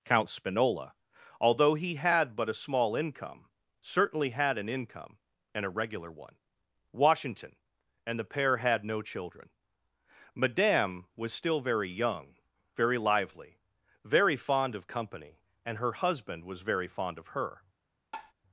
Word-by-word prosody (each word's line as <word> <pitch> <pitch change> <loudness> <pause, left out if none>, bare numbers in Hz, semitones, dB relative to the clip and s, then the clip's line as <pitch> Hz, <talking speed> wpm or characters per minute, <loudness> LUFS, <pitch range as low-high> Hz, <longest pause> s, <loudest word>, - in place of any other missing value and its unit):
Count - - +4
Spinola, - - 0 0.4
although 135 +6 +6
he 170 +2 -3
had 160 -5 +3
but 115 -1 -1
a - - 0
small 125 -6 0
income, 155 -3 -6 0.3
certainly 145 -4 +1
had 140 +1 +1
an 105 +1 -5
income, 125 -2 -8 0.4
and 105 -2 -3
a - - -2
regular 110 -4 -5
one; 80 -2 -18 0.6
washington - - +2 0.5
and 115 0 -4
the - - -2
pair 135 +3 +2
had 115 -3 +2
no 110 0 -3
children, 90 -5 -10 0.8
Madame 120 - +2
was 115 0 -6
still 160 -3 0
very 110 -7 0
young, 90 - -3 0.4
very 120 +2 +3
lively, 105 -2 0 0.5
very - - +5
fond 135 -4 0
of 95 -3 -11
company, 115 -4 -9 0.2
and 115 -2 -5
her 120 +1 -1
husband 115 - -3
was 95 -1 -11
very 90 -1 -1
fond 90 -1 -6
of 80 - -16
her. - - -6
115 Hz, 140 wpm, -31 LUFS, 105-135 Hz, 0.8 s, although